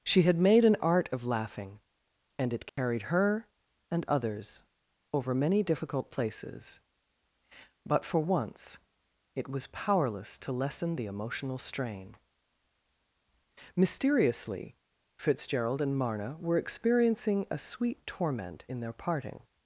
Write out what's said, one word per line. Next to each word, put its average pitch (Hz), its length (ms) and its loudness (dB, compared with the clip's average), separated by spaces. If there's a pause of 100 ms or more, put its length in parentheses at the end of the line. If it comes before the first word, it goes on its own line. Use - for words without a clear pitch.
She - 200 6
had 170 140 6
made 214 280 8
an 214 160 8
art 170 320 2
of 120 100 -4
laughing, 107 560 -4 (580)
and 123 160 0
it 110 120 -6
carried 120 380 -2
her 202 440 2 (420)
and 170 180 0
others 110 560 -2 (500)
over 127 220 0
many 170 280 2
difficult 151 480 -2
places. - 680 -6 (1040)
But 147 200 2
for - 140 0
once 156 600 -2 (560)
it 127 120 -4
was 135 200 -6
powerless 127 720 -2
to - 120 -6
lessen 139 460 -2
the 123 80 -4
emotional 113 520 -6
strain. 107 600 -6 (1600)
Mysteriously, 185 1000 2 (420)
Fitzgerald 131 640 0
and 139 160 0
Marna 117 420 -2
were 170 180 0
experiencing 226 920 0
a - 80 -2
sweet - 480 -4
torment 117 640 -4
in 127 120 -6
their 117 140 -4
parting. - 500 -4 (220)